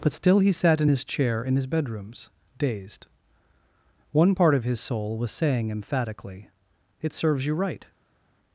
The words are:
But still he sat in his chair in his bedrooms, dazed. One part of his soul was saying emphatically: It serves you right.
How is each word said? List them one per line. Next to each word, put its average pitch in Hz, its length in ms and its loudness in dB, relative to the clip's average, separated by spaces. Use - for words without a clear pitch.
But 147 120 0
still 190 260 4
he 196 120 4
sat 160 300 2
in 151 80 4
his 139 160 4
chair 117 400 -2
in 131 140 0
his 131 100 -2
bedrooms, 117 640 -4
dazed. 104 500 -4
One 175 200 4
part 170 220 4
of 123 80 0
his 120 160 -2
soul 110 380 -4
was 113 160 -4
saying 123 380 0
emphatically: 107 800 -6
It 151 120 -4
serves 143 320 0
you 151 80 0
right. 160 320 -4